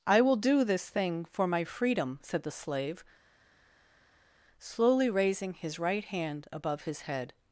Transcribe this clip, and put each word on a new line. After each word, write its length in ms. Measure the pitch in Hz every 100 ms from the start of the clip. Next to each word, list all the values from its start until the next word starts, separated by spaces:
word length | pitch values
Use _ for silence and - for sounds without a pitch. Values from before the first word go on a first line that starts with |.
| -
I 140 | 208
will 160 | 254 247
do 260 | 240 285
this 260 | 233 185 -
thing 360 | 214 185 165
for 200 | 170 -
my 180 | 180 175
freedom," 540 | 165 - 247 226 131 135
said 180 | - 170
the 80 | 151
slave, 560 | - - 139 139 180 - _ _ _ _ _ _ _ _ _ _ _ _ _ _ _
slowly 520 | - - 233 262 262
raising 420 | 196 196 190 190
his 260 | 180 160 160
right 280 | 170 202 202
hand 420 | 190 160 147 147
above 300 | 160 151 147
his 180 | - 147
head. 320 | - 135 127 _ _